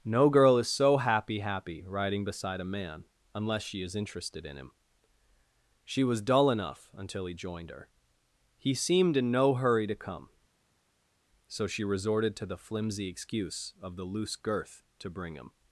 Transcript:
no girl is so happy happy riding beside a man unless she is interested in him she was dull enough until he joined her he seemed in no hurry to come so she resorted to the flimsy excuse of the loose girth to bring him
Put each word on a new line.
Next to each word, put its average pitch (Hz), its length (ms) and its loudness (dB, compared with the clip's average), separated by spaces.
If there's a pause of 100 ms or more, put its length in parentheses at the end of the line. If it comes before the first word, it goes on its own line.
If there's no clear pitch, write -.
no 120 260 6
girl 135 280 8
is 120 100 2
so 139 300 4
happy 110 440 0
happy 95 440 -6
riding 98 400 -2
beside 92 340 -6
a 90 60 -6
man 92 380 -6 (300)
unless 107 300 -2
she 98 180 -8
is 90 140 -8
interested 87 500 -8
in 71 100 -12
him 65 140 -14 (1120)
she - 200 0
was 120 180 0
dull 131 300 4
enough 92 440 -6
until 98 300 -8
he 90 80 -8
joined 85 360 -10
her - 180 -16 (720)
he 135 180 0
seemed 175 400 2
in 123 160 2
no 135 240 4
hurry 117 320 2
to 104 80 -4
come 82 340 -12 (1160)
so - 200 -4
she 104 180 -4
resorted 104 500 0
to - 100 -8
the 92 120 -8
flimsy 107 500 -4
excuse - 720 -6
of 92 140 -10
the 92 100 -8
loose 104 300 -6
girth - 480 -6 (160)
to 101 100 -12
bring 85 260 -10
him 64 180 -16 (180)